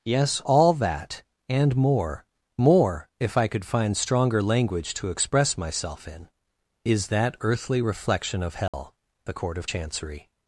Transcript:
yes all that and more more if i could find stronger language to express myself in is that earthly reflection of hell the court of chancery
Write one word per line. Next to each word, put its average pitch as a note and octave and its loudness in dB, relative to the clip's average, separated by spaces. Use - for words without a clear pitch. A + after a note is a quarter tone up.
yes C3+ 0
all D#3 6
that F2 -4
and C3+ 2
more B2+ 0
more B2 4
if - 0
i A#2 4
could G#2 -4
find G#2+ 0
stronger B2 2
language G2+ 0
to F#2+ -6
express - 0
myself E2+ -8
in E2 -14
is A2 0
that A2 0
earthly A#2+ -2
reflection G2+ -2
of E2+ -6
hell - -8
the - -8
court F2 -6
of F2 -8
chancery D#2 -8